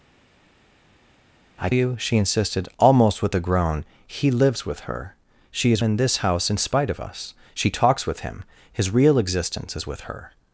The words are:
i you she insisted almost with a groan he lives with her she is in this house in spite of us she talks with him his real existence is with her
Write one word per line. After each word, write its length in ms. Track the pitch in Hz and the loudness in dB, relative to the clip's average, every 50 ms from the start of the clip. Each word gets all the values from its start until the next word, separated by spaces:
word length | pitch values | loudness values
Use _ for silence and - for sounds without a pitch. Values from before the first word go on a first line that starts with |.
| _ _ _ _ _ _ _ _ _ _ _ _ _ _ _ _ _ _ _ _ _ _ _ _ _ _ _ _ _ _ _ - | _ _ _ _ _ _ _ _ _ _ _ _ _ _ _ _ _ _ _ _ _ _ _ _ _ _ _ _ _ _ _ -6
i 80 | - 90 | -4 0
you 260 | 123 127 123 127 127 113 | 2 2 2 0 -2 -4
she 180 | - - 120 | -2 0 2
insisted 500 | 110 101 - - 110 104 - - 107 87 - _ - | 2 2 2 0 0 -2 0 -2 -4 -6 -6 _ 4
almost 420 | 110 127 135 127 113 107 - - | 6 6 8 8 6 4 2 0
with 140 | - 98 - | -2 0 0
a 60 | 92 | -2
groan 440 | 87 92 90 90 87 82 80 76 - _ _ _ _ | 0 0 0 2 2 0 -2 -4 -6 _ _ _ _
he 240 | - - - - 139 | -16 -8 -2 0 0
lives 340 | 123 117 135 139 117 - - | 2 4 2 2 2 -2 -8
with 160 | - - - | -8 -8 -8
her 360 | - - 60 60 82 95 - _ _ _ _ _ _ _ | -8 -8 -8 -8 -8 -12 -16 _ _ _ _ _ _ _
she 220 | - - - 120 | -8 0 2 2
is 140 | 113 101 117 | 2 4 2
in 140 | 110 107 | 0 2
this 200 | 107 131 127 - | 0 0 -2 -2
house 320 | - - 98 90 87 - - | -2 0 0 0 0 0 -2
in 80 | 104 | -2
spite 320 | 98 - - - 139 147 107 | -2 -2 -2 -2 -2 0 -2
of 120 | 87 - | -4 -6
us 340 | - 52 - - - - - _ - _ _ | -8 -12 -12 -14 -16 -16 -18 _ -20 _ _
she 160 | - - 107 | -4 -2 -2
talks 380 | - - 123 123 135 - - | 0 2 2 2 2 2 -2
with 140 | 92 76 - | -6 -6 -6
him 240 | - 62 55 50 - _ - _ _ _ | -8 -10 -10 -12 -16 _ -20 _ _ _
his 220 | _ - 101 92 98 | _ -4 -2 0 2
real 260 | 123 135 151 143 131 | 4 4 6 4 4
existence 560 | 104 90 90 90 82 - - - - - - | 0 0 -2 -4 -4 -4 -8 -10 -10 -10 -10
is 100 | - - | -10 -8
with 160 | - 71 - | -10 -10 -12
her 300 | - - - - - - _ _ _ _ | -12 -14 -14 -14 -14 -20 _ _ _ _